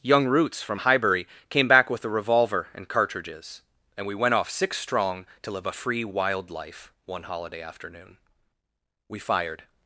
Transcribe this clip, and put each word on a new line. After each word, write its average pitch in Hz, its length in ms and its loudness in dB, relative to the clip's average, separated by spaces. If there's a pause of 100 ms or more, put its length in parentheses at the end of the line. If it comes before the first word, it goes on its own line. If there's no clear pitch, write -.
Young 139 220 6
Roots 139 380 2
from 101 180 -4
Highbury 110 480 4 (220)
came 135 180 2
back 131 220 8
with 120 160 -6
a 117 40 -2
revolver 107 640 2
and 95 140 -14
cartridges, 82 760 -4 (340)
and 101 80 -8
we 101 80 -6
went 117 220 2
off 101 160 0
six - 260 -4
strong 95 480 -2 (160)
to 110 100 -10
live 95 140 -8
a 95 80 -4
free 117 320 -4
wild 95 460 -4
life 80 420 -14 (140)
one 90 160 -10
holiday 85 400 -10
afternoon. 85 540 -16 (920)
We 107 100 -8
fired 85 480 -4 (180)